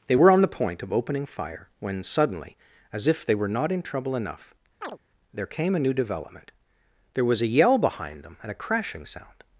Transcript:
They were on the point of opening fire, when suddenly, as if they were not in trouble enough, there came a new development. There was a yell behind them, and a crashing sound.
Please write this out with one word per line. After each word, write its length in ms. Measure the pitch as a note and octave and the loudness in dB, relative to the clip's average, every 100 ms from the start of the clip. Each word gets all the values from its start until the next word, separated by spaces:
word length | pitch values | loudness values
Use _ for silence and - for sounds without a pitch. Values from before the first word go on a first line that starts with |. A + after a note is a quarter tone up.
| - | 2
They 80 | |
were 180 | B2+ F3+ | 6 8
on 100 | F#3+ | 8
the 60 | F#3+ | 4
point 360 | - G#2 E2+ | 0 -4 -4
of 100 | F#2+ | -2
opening 320 | A2 A#2+ C#3 | -2 -2 -6
fire, 440 | C#3+ - D#2+ E2 - _ | -6 -8 -8 -10 -18 _
when 240 | G2+ F#2+ | -6 -4
suddenly, 540 | F#2 - D3 F2 - _ _ _ _ | -2 2 2 0 -10 _ _ _ _
as 160 | G#2+ A2+ | -2 0
if 180 | D#3+ | 0
they 100 | - | 0
were 120 | G#2 G2+ | 0 0
not 240 | A2 D#3 | -2 -2
in 100 | F#3 | -4
trouble 340 | - C3+ C3+ | -4 -6 -4
enough, 380 | B2+ F#2+ - - _ _ _ G4 A3 _ _ _ | -4 -4 -10 -18 _ _ _ -14 -14 _ _ _
there 140 | - G2 | -10 -8
came 280 | - E3+ | -4 0
a 60 | F#3 | 2
new 120 | C3 | 2
development. 580 | C3 A2+ E2+ - - - _ _ _ _ _ _ | 0 -2 -4 -8 -16 -20 _ _ _ _ _ _
There 100 | - | -2
was 180 | B2 A2+ | 2 2
a 40 | A2+ | 2
yell 320 | B2 G3+ C4 | 6 6 6
behind 440 | D3 - D2+ D2+ | 2 -2 -12 -12
them, 160 | D#2+ E2 | -18 -14
and 80 | A2 | -12
a 40 | |
crashing 520 | G2+ - A3 G3+ D#2+ - | -10 -4 -4 -4 -10 -12
sound. 380 | - - _ - | -14 -16 _ -20